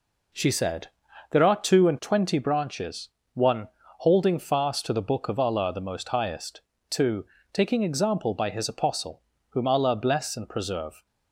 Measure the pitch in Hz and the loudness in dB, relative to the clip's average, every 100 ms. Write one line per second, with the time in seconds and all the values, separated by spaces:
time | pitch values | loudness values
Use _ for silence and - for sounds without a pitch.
0 | _ _ _ - 147 - 98 82 - _ | _ _ _ -2 0 0 -2 -2 -10 _
1 | _ - - 147 170 202 - 185 175 139 | _ -20 -2 4 4 2 4 6 6 2
2 | - 208 190 156 135 147 143 - 87 - | -2 0 2 0 0 -2 -4 -8 -8 -8
3 | - _ _ - 127 117 107 _ - - | -16 _ _ 2 2 2 -6 _ -20 0
4 | - 185 190 170 - 139 143 - - 113 | 4 4 4 0 0 0 0 -4 -2 -2
5 | 98 135 - 113 123 110 92 90 95 90 | 0 -4 -2 0 0 2 -2 -2 -6 -8
6 | - 123 107 78 - - _ _ _ - | -4 -2 -2 -6 -12 -16 _ _ _ 0
7 | 131 104 - _ _ - 202 247 190 139 | 0 0 -6 _ _ -2 0 0 0 0
8 | 214 208 117 101 107 98 107 - 151 - | 0 0 -2 -2 -4 -4 -8 -2 -2 -2
9 | 87 80 _ _ _ 131 127 139 131 117 | -10 -14 _ _ _ -4 0 2 2 2
10 | 127 143 - - 104 113 95 90 78 - | 0 0 -2 -10 -8 -6 -4 -6 -6 -14
11 | _ _ _ | _ _ _